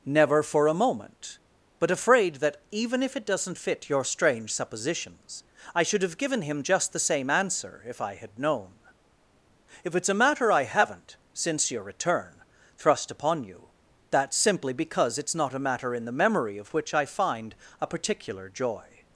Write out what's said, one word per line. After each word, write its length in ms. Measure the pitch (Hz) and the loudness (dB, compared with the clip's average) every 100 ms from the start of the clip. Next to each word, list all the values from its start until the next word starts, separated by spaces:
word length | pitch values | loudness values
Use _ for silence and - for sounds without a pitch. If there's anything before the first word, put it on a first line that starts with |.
"Never 360 | 135 147 147 151 | 2 4 6 6
for 240 | 151 151 | 4 4
a 140 | 151 160 | 4 4
moment; 580 | 247 127 101 _ - - _ _ _ _ | 2 0 -8 _ -18 -18 _ _ _ _
but 140 | 165 | 0
afraid 460 | 180 - 247 185 139 | 2 6 6 6 0
that 280 | 151 - _ | -2 -2 _
even 320 | 208 233 254 | -4 -2 0
if 120 | 262 | -2
it 100 | 269 | -4
doesn't 340 | 214 208 190 175 | -2 -2 -2 -4
fit 280 | - 160 - | -4 -4 0
your 160 | 139 | 0
strange 480 | 127 - 165 117 107 | 0 2 2 2 -6
suppositions 920 | - 127 113 123 170 - 85 - - _ _ - | -6 -6 -4 -4 -4 -8 -16 -18 -18 _ _ -4
I 80 | 170 | 0
should 180 | 170 208 | 2 0
have 160 | 185 165 | -2 -2
given 240 | 277 254 | -4 -2
him 220 | 147 147 | -4 -4
just 280 | 135 185 - | 0 0 0
the 60 | 165 | -2
same 320 | - 151 131 | 0 0 2
answer 540 | 160 190 - 92 - | 0 0 -4 -8 -14
if 160 | 117 120 | -14 -6
I 140 | 110 | -6
had 240 | 95 107 104 | -6 -14 -4
known. 380 | 151 131 95 95 - _ _ _ _ _ _ _ _ - | -2 -2 -6 -20 -20 _ _ _ _ _ _ _ _ -10
If 100 | 180 | -4
it's 160 | 175 180 | -2 0
a 80 | 196 | 4
matter 340 | 262 294 233 | 4 4 4
I 120 | 160 | 4
haven't, 540 | 127 196 - 90 - - _ | 2 2 2 -2 -18 -20 _
since 360 | - 170 151 - | -6 -4 0 -2
your 140 | 117 | -2
return, 580 | 98 - 170 156 90 - - _ _ _ | -8 -4 0 0 -2 -20 -20 _ _ _
thrust 340 | 160 135 - | 4 4 0
upon 320 | 117 147 165 | -2 -2 0
you, 300 | 104 87 - _ _ _ _ | -4 -14 -20 _ _ _ _
that's 280 | 147 139 - | 0 2 2
simply 360 | 220 190 135 | 2 2 -2
because 460 | 131 156 190 131 113 | -4 -4 0 0 0
it's 160 | 143 | -4
not 180 | 165 139 | -2 -2
a 60 | 135 | -2
matter 340 | 139 123 127 | -2 -2 -4
in 120 | 120 | -6
the 140 | 117 127 | -6 0
memory 380 | 208 202 113 101 | 2 2 -2 -8
of 160 | 101 | -4
which 220 | 156 - | -4 0
I 100 | 156 | -2
find 500 | 143 - 185 117 110 - - - | -2 -2 -2 -2 -8 -16 -20 -8
a 60 | |
particular 640 | - 170 - 208 - 95 95 | -6 -4 -4 -6 -6 -10 -12
joy. 540 | 98 127 101 - - _ | -4 -4 -4 -12 -20 _